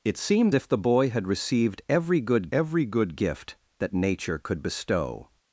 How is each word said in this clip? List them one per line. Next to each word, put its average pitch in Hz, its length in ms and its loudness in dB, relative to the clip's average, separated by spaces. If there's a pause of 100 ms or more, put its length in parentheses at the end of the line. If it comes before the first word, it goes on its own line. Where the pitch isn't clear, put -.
It 104 140 -2
seemed 208 380 2
if 135 140 0
the 127 100 2
boy 120 320 4
had 107 160 -2
received 107 640 0
every 170 320 2
good 110 300 0
every 156 340 0
good 104 320 0
gift - 400 -4 (240)
that 92 120 -4
Nature 92 460 -2
could 76 240 -6
bestow. 65 640 -4 (240)